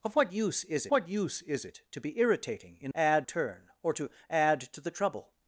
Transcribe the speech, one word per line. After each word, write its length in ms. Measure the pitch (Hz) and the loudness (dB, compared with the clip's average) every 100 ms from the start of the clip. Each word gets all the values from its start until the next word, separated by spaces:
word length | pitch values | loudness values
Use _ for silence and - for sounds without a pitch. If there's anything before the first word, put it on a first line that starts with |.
Of 120 | 220 | 2
what 180 | 294 196 | 2 2
use 300 | 196 214 - | 0 -2 -2
is 240 | - 151 196 | -2 -4 2
what 200 | 277 170 | 0 2
use 320 | 208 185 - | -2 -2 -6
is 260 | - 139 95 | -4 -6 -6
it 160 | - _ | -16 _
to 80 | 143 | -8
be 180 | 143 214 | -6 0
irritating 600 | 240 190 - 104 90 85 | 2 2 -2 -8 -10 -12
in 140 | 135 | -8
add 320 | 160 156 156 | 0 4 4
turn 480 | 135 170 127 92 _ _ | 2 -4 -4 -6 _ _
or 100 | 170 | -4
to 160 | 151 139 - _ | -2 -6 -8 _
add 320 | 160 151 151 | 2 4 2
to 200 | - - | -2 -10
the 100 | 156 | -10
trouble? 420 | - 196 110 - _ | -2 -2 -2 -14 _